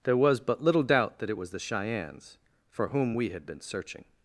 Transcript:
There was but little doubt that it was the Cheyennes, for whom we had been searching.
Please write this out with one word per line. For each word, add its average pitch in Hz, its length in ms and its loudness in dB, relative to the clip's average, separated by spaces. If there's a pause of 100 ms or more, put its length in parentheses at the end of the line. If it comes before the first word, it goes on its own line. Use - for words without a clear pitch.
There 123 140 2
was 135 220 4
but - 220 -2
little 165 220 4
doubt 123 360 2
that 104 100 -4
it 107 80 -2
was 87 140 -8
the 98 80 -10
Cheyennes, 101 800 -6 (300)
for 104 200 -4
whom 123 280 0
we 117 160 -2
had 82 160 -10
been 76 140 -12
searching. - 460 -10 (180)